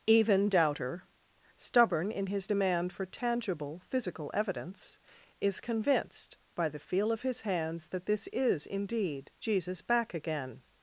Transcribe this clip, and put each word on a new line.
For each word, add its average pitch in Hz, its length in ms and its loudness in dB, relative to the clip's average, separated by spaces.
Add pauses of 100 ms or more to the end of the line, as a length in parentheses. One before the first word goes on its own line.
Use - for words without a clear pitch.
Even 208 420 6
doubter, 156 540 2 (540)
stubborn 185 540 4
in 196 160 -2
his 196 200 -2
demand 180 480 2
for 190 120 -4
tangible, 180 840 -4
physical 175 460 -2
evidence, 190 680 -4 (420)
is 196 200 0
convinced - 760 -2 (180)
by 165 140 0
the 147 100 -6
feel 208 320 0
of 220 120 -2
his 254 180 -2
hands 165 480 -2
that 180 160 -6
this 208 240 -2
is 233 360 0
indeed 196 720 -4
Jesus 185 420 -2
back 240 340 0
again. 139 480 -4 (200)